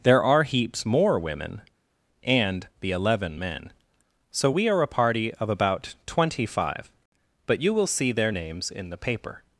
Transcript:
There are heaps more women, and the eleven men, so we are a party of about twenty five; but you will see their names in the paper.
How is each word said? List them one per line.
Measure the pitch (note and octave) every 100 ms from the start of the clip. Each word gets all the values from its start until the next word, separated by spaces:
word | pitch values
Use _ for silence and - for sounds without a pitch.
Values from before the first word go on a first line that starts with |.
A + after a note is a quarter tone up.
There | B2+ B2+
are | A2 D3+
heaps | C#3+ B2+ A2+ -
more | A2 B2+ G3+ A#2
women, | E2 D2+ D#2 F#2 - _ _ _ _ _
and | - B2+ G2 F#2+ - _
the | F#2+
eleven | F2+ G2+ A2 F2+ D#2
men, | F#2 C#2+ - _ _ _ _ _ _
so | - C#3
we | D3+ A3
are | F#3+
a | D3
party | - A#2 A2+ A2+
of | - G#2+
about | G2 G2 F#2+ - - -
twenty | - E3 D3+ A2+
five; | - D#2 - - _ _ _ _ _
but | - A#2
you | E3+
will | A3
see | G3 - C3
their | A2+ A2
names | F#2+ D#2+ E2 -
in | - F2
the | E2+
paper. | - A2+ - - _